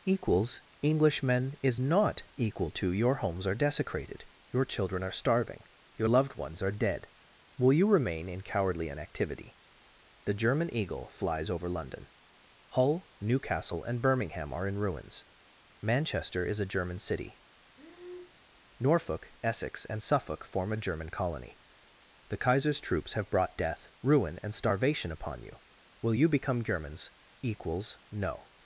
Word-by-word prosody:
Equals 130 - +2 0.2
ENGLISHMEN 145 -3 +3
is 130 -2 +3
not 165 +11 +3 0.2
equal 115 -5 -1
to 95 - -1
Your 120 +9 +3
Homes 95 -4 -3
are 95 - +2
Desecrated! 145 +5 -1 0.3
Your 130 +2 +2
Children 95 -6 -2
are 95 - -3
Starving! - - +1 0.4
Your 110 - +2
Loved 130 +4 +4
Ones 80 +4 -7
are 95 - +1
Dead! 105 - -1 0.5
WILL 130 +2 +7
YOU 185 +7 +6
REMAIN 95 - +3
IN 90 +1 -7
COWARDLY 95 -6 -1
INACTIVITY? 75 +1 -6 0.7
The 105 - +1
German 135 +10 +2
Eagle 105 -6 -3
flies 80 -1 -3
over 90 0 -3
London. 80 -7 -6 0.6
Hull, 145 +8 +2
Newcastle 120 +6 0
and 120 0 -3
Birmingham 100 - +1
are 95 +4 -2
in 100 +1 -3
ruins. 100 -3 -3 0.6
Manchester 110 - +1
is 105 0 -1
a 100 - +1
German 90 -2 -2
City. - - -2 1.4
Norfolk, 160 +7 +1
Essex, 115 0 0
and 110 -1 -5
Suffolk - - +1
form 95 +3 -3
a 110 - -1
German 85 -6 -3
colony. 85 -9 -5 0.7
The - - -4
Kaiser's 140 +4 +4
troops - - -1
have - - -2
brought - - +1
death, - - -3
ruin, 140 +2 +4
and 105 0 -5
starvation 115 - +2
upon 80 - -8
you. - - -15 0.4
WILL 115 0 +1
YOU 150 +9 +6
BECOME 130 -5 +1
GERMANS? 80 -7 -3 0.3
equals 105 -4 -3
NO! 100 -3 -5
110 Hz, 140 wpm, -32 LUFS, 90-130 Hz, 1.4 s, WILL